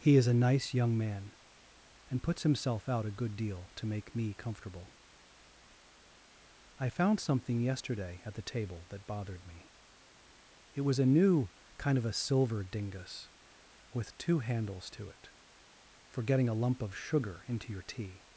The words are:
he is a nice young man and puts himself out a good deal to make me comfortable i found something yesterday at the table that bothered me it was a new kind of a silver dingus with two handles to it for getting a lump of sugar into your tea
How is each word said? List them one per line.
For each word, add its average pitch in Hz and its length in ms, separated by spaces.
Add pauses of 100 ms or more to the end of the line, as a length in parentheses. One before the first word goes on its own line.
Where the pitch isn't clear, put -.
he 143 140
is 131 100
a 120 80
nice 123 400
young 117 240
man 104 360 (760)
and 127 140
puts - 180
himself 131 480
out 117 160
a 104 120
good 113 180
deal 101 400
to - 100
make 107 300
me 113 160
comfortable 95 600 (1900)
i 131 80
found 190 320
something 123 400
yesterday 107 640
at 104 120
the - 120
table 90 420
that 95 180
bothered 98 400
me 82 220 (1000)
it 139 100
was 139 180
a 131 60
new 156 440 (280)
kind 135 200
of 117 80
a 110 60
silver 123 500
dingus 95 680 (600)
with - 260
two 170 200
handles 110 540
to 101 160
it - 220 (800)
for - 140
getting 131 260
a 110 120
lump 123 240
of 98 120
sugar 107 520
into 113 240
your 92 100
tea 92 400 (160)